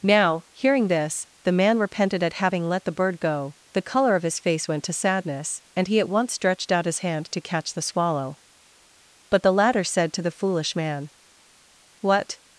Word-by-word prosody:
Now, 195 Hz, -5 st, +5 dB
hearing 265 Hz, -4 st, +3 dB
this, 155 Hz, -4 st, -1 dB, 0.2 s
the 180 Hz, -, +2 dB
man 195 Hz, +5 st, +4 dB
repented 200 Hz, -3 st, 0 dB
at 170 Hz, -, 0 dB
having 185 Hz, -3 st, 0 dB
let 180 Hz, +2 st, -2 dB
the 185 Hz, -, -2 dB
bird 185 Hz, 0 st, -1 dB
go, 145 Hz, -4 st, -3 dB, 0.2 s
the 190 Hz, -, 0 dB
color 255 Hz, -1 st, +3 dB
of 180 Hz, -, -1 dB
his 165 Hz, -1 st, -1 dB
face 165 Hz, -1 st, -1 dB
went 150 Hz, -3 st, -3 dB
to 175 Hz, -, -4 dB
sadness, 160 Hz, -6 st, -2 dB
and 185 Hz, 0 st, +1 dB
he 215 Hz, +1 st, +4 dB
at 195 Hz, -, 0 dB
once 225 Hz, +5 st, +1 dB
stretched 185 Hz, 0 st, 0 dB
out 175 Hz, -1 st, +2 dB
his 170 Hz, -, -1 dB
hand 165 Hz, -4 st, -4 dB
to 180 Hz, -, -4 dB
catch 160 Hz, -2 st, -4 dB
the 165 Hz, -, -6 dB
swallow, 155 Hz, -5 st, -2 dB, 0.9 s
but 200 Hz, -1 st, +3 dB
the 190 Hz, -1 st, +6 dB
latter 205 Hz, 0 st, +4 dB
said 170 Hz, -1 st, 0 dB
to 185 Hz, -, -3 dB
the 175 Hz, -1 st, -2 dB
foolish 170 Hz, -3 st, -1 dB
man: 150 Hz, -3 st, -4 dB, 0.9 s
"What! 200 Hz, -, +1 dB
180 Hz, 195 wpm, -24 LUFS, 165-195 Hz, 0.9 s, the